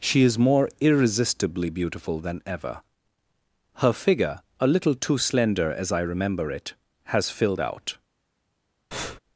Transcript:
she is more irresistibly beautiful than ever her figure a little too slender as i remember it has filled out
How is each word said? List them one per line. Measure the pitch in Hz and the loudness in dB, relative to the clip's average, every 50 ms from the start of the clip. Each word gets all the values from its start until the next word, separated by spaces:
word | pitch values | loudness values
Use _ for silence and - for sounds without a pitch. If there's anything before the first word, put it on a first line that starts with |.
she | - - - 135 131 | -4 2 4 6 6
is | 123 113 113 | 6 6 4
more | 120 131 139 139 139 - - _ | 4 4 6 4 2 0 -2 _
irresistibly | 143 156 151 143 127 113 101 113 120 - - - 101 87 85 92 87 85 | 2 4 4 4 4 2 2 2 0 0 0 -2 -2 -2 0 -2 -4 -4
beautiful | 80 90 87 82 - 85 - - 82 80 | -2 -2 -4 -4 -4 -6 -6 -6 -6 -4
than | 80 85 87 87 _ | -4 -6 -8 -8 _
ever | - 92 85 - 62 58 - _ _ _ _ _ _ _ _ _ _ _ _ _ _ _ _ _ _ _ | -8 -10 -8 -8 -10 -10 -10 _ _ _ _ _ _ _ _ _ _ _ _ _ _ _ _ _ _ _
her | - - 123 113 | 2 2 2 2
figure | - - 202 185 123 92 76 69 - _ _ _ _ | 2 0 0 2 2 0 -2 -2 -10 _ _ _ _
a | 131 | 0
little | 131 160 180 - 160 135 | 2 2 2 2 0 -2
too | 127 - - 147 127 | 0 -2 -2 -2 -2
slender | - - - 127 117 110 101 92 82 78 - | 0 0 0 2 2 2 2 0 0 -2 -2
as | - 95 92 | -4 -4 -2
i | 101 85 | -2 -2
remember | 87 85 90 90 98 101 98 87 80 76 | -2 -2 -2 -2 -2 -2 -2 -2 -4 -4
it | 69 71 _ - - _ _ _ _ _ _ - | -6 -8 _ -14 -18 _ _ _ _ _ _ -2
has | - 107 98 - | -2 0 0 -2
filled | - - 117 101 95 90 | -2 0 0 0 0 -2
out | 73 55 - - _ - - _ _ _ _ _ _ _ _ _ _ _ _ _ _ _ _ _ _ _ - - - - - - _ _ _ | -4 -6 -6 -8 _ -12 -12 _ _ _ _ _ _ _ _ _ _ _ _ _ _ _ _ _ _ _ -10 -8 -8 -10 -12 -16 _ _ _